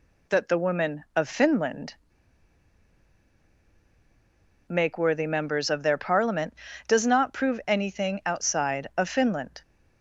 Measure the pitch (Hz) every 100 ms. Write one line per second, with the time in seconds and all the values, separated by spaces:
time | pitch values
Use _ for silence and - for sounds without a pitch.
0 | _ _ _ 190 - 175 185 175 160 147
1 | - 165 156 - 294 262 139 135 - -
2 | _ _ _ _ _ _ _ _ _ _
3 | _ _ _ _ _ _ _ _ _ _
4 | _ _ _ _ _ _ _ 175 165 -
5 | 165 156 156 156 151 147 143 151 151 143
6 | - 180 233 175 156 - - - - 226
7 | 233 247 262 - 269 233 - 202 202 -
8 | 190 196 180 175 - 165 139 139 139 -
9 | 180 269 254 156 127 - _ _ _ _